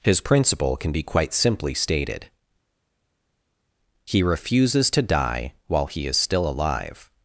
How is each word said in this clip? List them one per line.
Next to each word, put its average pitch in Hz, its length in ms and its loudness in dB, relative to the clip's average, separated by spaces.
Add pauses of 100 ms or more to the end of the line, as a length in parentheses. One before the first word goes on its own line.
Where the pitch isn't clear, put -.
His 95 160 4
principle 76 600 2
can 78 140 -4
be 78 100 0
quite 80 320 -2
simply - 400 0
stated: - 560 -4 (1800)
he 95 160 2
refuses 123 640 2
to 147 140 2
die 62 500 -2 (140)
while 76 180 2
he 71 220 -6
is 67 100 -2
still 90 320 0
alive. 65 640 -4 (140)